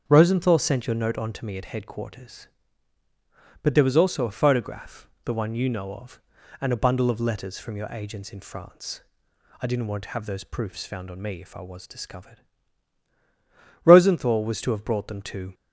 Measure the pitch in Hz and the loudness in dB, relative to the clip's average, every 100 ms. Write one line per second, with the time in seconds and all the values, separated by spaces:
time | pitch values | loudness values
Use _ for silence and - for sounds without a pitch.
0 | _ 147 170 190 180 160 - 131 123 113 | _ 8 8 4 4 2 2 -2 -2 -2
1 | 113 113 113 107 110 95 - 113 - - | -2 -4 -6 -6 -8 -8 -8 -10 -8 -12
2 | 107 117 127 - - _ _ _ _ _ | -12 -14 -20 -20 -20 _ _ _ _ _
3 | _ _ _ _ - - 156 143 131 135 | _ _ _ _ -20 -4 2 4 4 4
4 | 185 - 117 - 147 127 - - - - | 2 0 -4 2 2 2 -2 -14 -16 -20
5 | - _ - 113 110 117 127 113 98 98 | -20 _ -6 -4 -4 -2 -2 -4 -6 -10
6 | 127 - _ _ - - 135 120 127 127 | -14 -20 _ _ -20 -6 -4 0 2 2
7 | 123 113 117 104 98 - - 104 104 117 | 0 0 -2 -4 -8 -10 -10 -10 -8 -10
8 | 104 101 98 98 - 95 92 _ - - | -10 -10 -12 -14 -12 -12 -14 _ -14 -14
9 | _ _ _ _ _ - 120 120 110 104 | _ _ _ _ _ -10 -4 -4 -2 -6
10 | 98 117 107 98 - - 104 - - 98 | -6 -8 -6 -8 -8 -6 -6 -8 -12 -10
11 | 92 90 104 90 90 92 92 90 - - | -10 -8 -8 -8 -12 -14 -14 -14 -16 -16
12 | - 92 - - _ _ _ _ _ _ | -14 -14 -16 -20 _ _ _ _ _ _
13 | _ _ _ _ _ _ - _ 160 180 | _ _ _ _ _ _ -20 _ 10 10
14 | 180 175 127 110 110 110 - 107 107 107 | 10 2 0 0 0 -4 -2 -4 -2 -4
15 | - 101 - 101 92 - _ | -4 -12 -10 -10 -10 -14 _